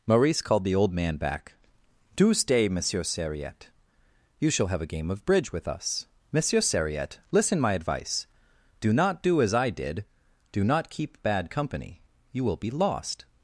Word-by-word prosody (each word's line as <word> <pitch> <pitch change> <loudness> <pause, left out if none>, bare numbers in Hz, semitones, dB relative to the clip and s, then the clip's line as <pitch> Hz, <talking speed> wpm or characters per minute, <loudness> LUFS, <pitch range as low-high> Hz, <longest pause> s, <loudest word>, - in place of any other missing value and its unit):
Maurice 135 +8 +5
called 105 -3 +2
the 95 -1 0
old 100 -1 +3
man 85 -3 -2
back. - - -5 0.6
"Do 205 +4 +6
stay, 130 - +4
Monsieur 90 -2 -1
Sariette. 75 -4 -5 0.7
You 155 - +3
shall 135 -8 +2
have 90 -2 -3
a 80 - -6
game 80 +3 -6
of 95 +2 -7
bridge 190 -1 +3
with 85 - -7
us. - - -3 0.2
Monsieur 160 +9 +3
Sariette, 75 - 0
listen 205 -2 +4
my 120 -7 +2
advice. 85 -4 -3 0.5
Do 110 0 +2
not 185 - +2
do 180 -5 +4
as - - +2
I 125 +1 +3
did - - -7 0.5
do 100 -1 -1
not 155 +9 +2
keep 155 -1 -8
bad 95 -6 -1
company. 145 -1 -6 0.3
You 130 0 -3
will 110 - 0
be 110 +2 -6
lost. 195 +7 -2
110 Hz, 175 wpm, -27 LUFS, -, 0.7 s, Do